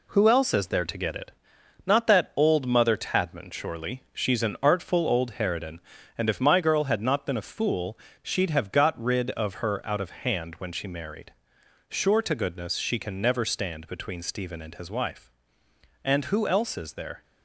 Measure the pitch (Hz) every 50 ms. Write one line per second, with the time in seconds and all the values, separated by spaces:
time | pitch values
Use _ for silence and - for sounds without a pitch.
0 | _ _ - 196 208 220 233 262 262 - - 104 95 - - 90 87 - - 92
1 | 92 82 - - - - _ _ _ _ _ _ _ _ _ - _ 185 202 233
2 | - - 208 185 - - _ - 151 156 160 151 135 123 123 120 117 117 110 -
3 | - - - 107 90 82 - 85 - - - - - 92 82 82 80 87 120 135
4 | _ _ _ - - - 127 107 113 107 - - - 143 170 175 - - 185 175
5 | 165 143 120 123 127 123 101 - 110 95 87 82 82 80 82 87 _ - - -
6 | - - _ - 117 107 101 - 127 143 165 185 156 160 156 151 151 135 123 101
7 | 107 127 135 147 _ - 131 113 - - - - 220 202 113 90 87 95 - _
8 | - - - _ _ - - 180 185 170 147 143 110 98 - 143 143 160 - -
9 | 113 123 123 123 123 123 - - 110 101 95 - - 107 101 - - 104 104 101
10 | 95 - - - - 131 104 87 82 82 82 - 92 87 85 - - 98 87 85
11 | 82 78 78 80 85 - - _ _ _ _ _ _ _ _ _ _ _ - -
12 | - 190 208 220 220 - 151 117 107 90 85 90 87 87 - - - - 123 113
13 | - 104 95 95 104 120 127 127 113 - - - 104 87 82 78 80 - 92 -
14 | - - 92 87 82 - - 104 95 85 85 80 80 80 78 - 90 82 101 123
15 | 123 87 - - - _ _ _ _ _ _ _ _ _ _ _ _ _ _ _
16 | _ 135 139 143 123 - 196 226 220 - 170 202 233 - - - 82 78 - -
17 | 82 78 - - _ _ _ _